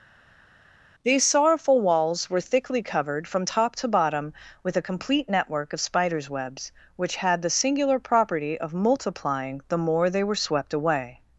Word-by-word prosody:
These 260 Hz, +2 st, +5 dB
sorrowful 290 Hz, -3 st, +5 dB
walls 170 Hz, -2 st, +2 dB
were 180 Hz, -1 st, -1 dB
thickly 255 Hz, +5 st, -1 dB
covered 150 Hz, -4 st, -3 dB
from 190 Hz, -1 st, -2 dB
top 225 Hz, +5 st, 0 dB
to 255 Hz, -, -1 dB
bottom 150 Hz, -7 st, +1 dB, 0.3 s
with 185 Hz, 0 st, -3 dB
a 175 Hz, -, -1 dB
complete 265 Hz, +9 st, -1 dB
network 155 Hz, -6 st, -1 dB
of 165 Hz, -, -4 dB
spiders' 165 Hz, -5 st, -1 dB
webs, 135 Hz, -1 st, -8 dB, 0.2 s
which 180 Hz, -1 st, -3 dB
had 175 Hz, -2 st, +1 dB
the 170 Hz, -, -1 dB
singular 270 Hz, -, +2 dB
property 175 Hz, -11 st, +1 dB
of 165 Hz, -1 st, -8 dB
multiplying 160 Hz, -, -2 dB
the 170 Hz, -, -1 dB
more 165 Hz, +1 st, +1 dB
they 195 Hz, +2 st, 0 dB
were 210 Hz, +1 st, -1 dB
swept 150 Hz, -5 st, -1 dB
away. 145 Hz, -6 st, -1 dB
180 Hz, 160 wpm, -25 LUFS, 155-225 Hz, 0.3 s, These